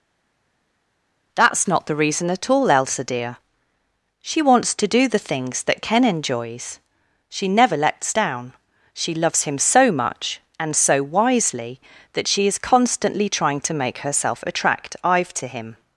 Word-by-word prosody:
"That's - - +4
not - - -1
the 155 - -3
reason 155 +3 0
at 185 +8 -4
all, 265 -2 +3
Elsa 135 0 +1
dear. 120 -1 -6 0.8
She 320 - -2
wants 250 -5 +4
to 210 - -1
do 240 +5 +3
the 210 -5 -2
things 130 -7 -5
that - - -2
Ken 230 +4 +2
enjoys. 125 - -4 0.5
She 195 - -5
never 220 -1 +4
lets 150 +1 -1
down. 135 - -2 0.4
She 170 - -4
loves 160 -1 +1
him 145 -2 -5
so 255 - +5
much, - - -4 0.2
and 155 -2 -4
so 140 0 +4
wisely, 145 - 0 0.3
that - - -3
she 200 0 +2
is 200 - 0
constantly 210 -5 +1
trying 145 -6 -1
to 165 - -2
make 125 -5 -4
herself 140 -1 -2
attract - - -2
ive 180 0 +1
to 130 - -6
him. 115 -3 -13
160 Hz, 155 wpm, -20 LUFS, 135-210 Hz, 0.8 s, so